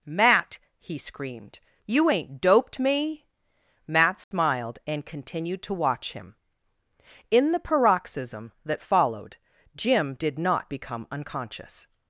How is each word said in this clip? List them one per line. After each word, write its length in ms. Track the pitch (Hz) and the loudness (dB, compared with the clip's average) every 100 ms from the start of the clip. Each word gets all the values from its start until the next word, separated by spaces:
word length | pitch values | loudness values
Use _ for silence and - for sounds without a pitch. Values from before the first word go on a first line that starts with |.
"Matt!" 540 | - 165 233 202 - - _ _ | -6 4 6 4 0 -14 _ _
he 180 | - 151 | -10 -8
screamed. 640 | - - 135 120 107 - _ _ | -8 -8 -10 -10 -16 -20 _ _
"You 240 | - 247 320 | -2 2 4
ain't 320 | 202 135 135 | 2 -4 0
doped 400 | 180 214 - - | 6 6 4 -2
me?" 480 | 262 285 311 311 _ _ _ _ _ _ - | 0 0 -2 -6 _ _ _ _ _ _ -2
Matt 320 | 160 165 190 | 4 4 2
smiled 600 | - 185 156 127 117 117 - | -6 0 0 0 -4 -8 -6
and 160 | 151 | -6
continued 580 | - 151 - 165 165 185 | -6 -10 -8 -6 -6 -6
to 100 | - | -6
watch 400 | 190 151 120 - | -2 0 -2 -6
him. 240 | 104 95 _ _ _ _ _ _ _ _ - _ | -12 -16 _ _ _ _ _ _ _ _ -20 _
In 220 | 226 294 | 4 4
the 80 | 339 | 0
paroxysm 960 | 349 311 233 185 - 147 127 110 113 _ | 0 4 4 4 -2 -6 -6 -8 -12 _
that 160 | 151 151 | -6 -6
followed, 560 | - 185 135 107 98 - _ _ _ - | 2 4 4 0 -12 -20 _ _ _ -4
Jim 380 | 226 240 143 | 2 2 2
did 240 | 131 156 139 | -2 -4 -2
not 340 | 175 156 - | -2 -2 -4
become 400 | 139 - 120 - | -10 -8 -10 -8
unconscious. 800 | 139 147 143 120 - - - - _ | -10 -8 -8 -8 -12 -12 -12 -12 _